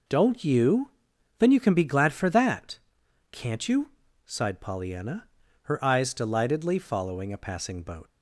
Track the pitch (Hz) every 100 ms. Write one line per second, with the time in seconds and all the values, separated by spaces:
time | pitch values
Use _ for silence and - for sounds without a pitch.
0 | _ 139 226 233 156 123 120 226 277 _
1 | _ _ _ _ 240 269 214 180 151 139
2 | 151 - 185 214 254 107 - - _ _
3 | _ _ _ - 123 113 - 262 294 _
4 | _ _ _ - 104 92 - 92 92 90
5 | 104 196 - _ _ _ - 147 135 127
6 | 131 - 113 113 120 156 165 185 - 101
7 | 92 92 98 101 - 90 - 90 85 82
8 | - _